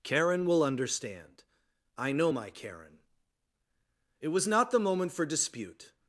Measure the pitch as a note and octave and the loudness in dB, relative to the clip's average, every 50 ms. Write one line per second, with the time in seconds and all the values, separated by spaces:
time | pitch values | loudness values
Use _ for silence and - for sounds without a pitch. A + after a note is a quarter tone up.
0 | _ - B2+ D3 E3 F3 F3+ F3+ F3+ F3 E3+ E3 D3+ C#3 C3+ B2 C3 A#2+ - - | _ 0 2 2 4 2 2 0 2 2 4 4 4 2 2 -2 -2 -4 -4 -6
1 | - A2 F#2+ F2 D#2+ - - - _ _ _ _ _ _ _ _ _ _ _ - | -6 -10 -12 -14 -16 -20 -20 -20 _ _ _ _ _ _ _ _ _ _ _ -4
2 | B2 C3+ C#3 D3 E3 E3 D3 B2 A2 G2 - - - G#2+ F2+ E2 D#2+ D#2 D#2 _ | -4 -2 0 2 2 2 0 -2 -6 -10 -14 -12 -14 -14 -14 -14 -18 -20 -20 _
3 | _ _ _ _ _ _ _ _ _ _ _ _ _ _ _ _ _ _ _ _ | _ _ _ _ _ _ _ _ _ _ _ _ _ _ _ _ _ _ _ _
4 | _ _ _ _ - D#3 E3 F#3 D#3 G#3 G#3+ A3+ B3 A#3 B3 A#3 G#3 G3 F#3 F#3 | _ _ _ _ -6 -2 0 0 2 4 4 4 4 4 2 2 4 2 2 0
5 | F#3 F3 - - E3 D3 D#3+ D3 - - - A#2+ G#2 F2+ D#2+ _ - - _ _ | -2 -4 -2 -4 -2 -2 0 -2 -2 -4 -6 -10 -12 -12 -12 _ -20 -20 _ _
6 | _ | _